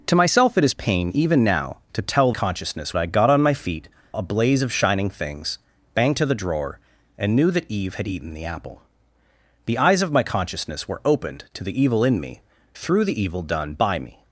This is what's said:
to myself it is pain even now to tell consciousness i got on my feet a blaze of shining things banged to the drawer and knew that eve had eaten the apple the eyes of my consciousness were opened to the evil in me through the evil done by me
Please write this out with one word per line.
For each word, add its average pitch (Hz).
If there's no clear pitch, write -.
to -
myself 180
it 160
is 131
pain 90
even 156
now 78
to -
tell 127
consciousness 90
i 85
got 104
on 143
my 147
feet 80
a 104
blaze 117
of 123
shining 98
things 76
banged 131
to 156
the 135
drawer 80
and 104
knew 160
that 175
eve 98
had 104
eaten 82
the 78
apple 82
the 117
eyes 180
of 170
my 139
consciousness -
were -
opened 85
to -
the 101
evil 117
in 123
me 64
through 208
the 190
evil 90
done 76
by 98
me 60